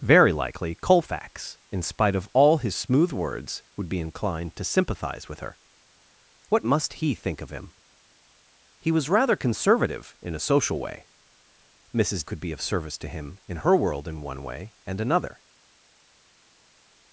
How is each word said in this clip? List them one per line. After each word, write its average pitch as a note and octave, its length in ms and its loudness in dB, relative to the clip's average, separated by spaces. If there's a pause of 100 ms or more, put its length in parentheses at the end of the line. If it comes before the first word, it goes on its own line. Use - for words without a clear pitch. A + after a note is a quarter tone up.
Very C3+ 320 8
likely D2+ 400 -4
Colfax, - 840 0 (120)
in F#2 120 -2
spite G2+ 320 0
of F#2+ 180 -2
all D3 240 6
his A2+ 180 -2
smooth D#3 360 2
words, C#2+ 500 -6 (140)
would F#2+ 120 -4
be F2 120 -2
inclined E2 560 -4
to F#2 80 -8
sympathize - 680 -2
with - 120 -12
her. - 180 -12 (920)
What A3 140 2
must C3+ 300 0
he D#3 200 -2
think F2 260 -4
of C#2 120 -12
him? C#2 220 -12 (1040)
He E3 120 0
was D3+ 200 2
rather A#3 240 4
conservative A#2 840 0
in E2+ 140 -6
a D2+ 60 -4
social C3+ 400 0
way. G#1+ 260 -8 (880)
Missus G2+ 300 0
Could E2 180 -8
be E2+ 100 -6
of D2+ 100 -8
service D#2 380 -4
to D2 100 -10
him D2+ 380 -10
in E2+ 120 -6
her F#3 180 4
world D#2+ 320 0
in D#2+ 120 -8
one C#2 220 -10
way C#2 320 -10 (100)
and F#2+ 160 -6
another. C3 420 -4 (1700)